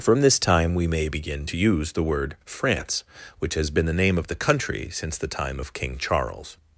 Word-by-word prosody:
From 120 Hz, +2 st, +5 dB
this 135 Hz, -3 st, +8 dB
time 85 Hz, -2 st, +4 dB
we 85 Hz, -1 st, +1 dB
may 80 Hz, -2 st, 0 dB
begin 75 Hz, -1 st, -6 dB
to 85 Hz, +2 st, -5 dB
use 85 Hz, -5 st, +2 dB
the 85 Hz, -, -1 dB
word 75 Hz, -3 st, -2 dB
France, -, -, -1 dB, 0.4 s
which -, -, -3 dB
has 75 Hz, -1 st, 0 dB
been 80 Hz, +2 st, +1 dB
the 80 Hz, -, -1 dB
name 95 Hz, +1 st, +3 dB
of 85 Hz, -, -3 dB
the -, -, -3 dB
country -, -, 0 dB
since 80 Hz, 0 st, -4 dB
the -, -, -5 dB
time 70 Hz, -2 st, -5 dB
of 65 Hz, -, -9 dB
King 65 Hz, 0 st, -6 dB
Charles. -, -, -2 dB
80 Hz, 220 wpm, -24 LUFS, 75-90 Hz, 0.4 s, this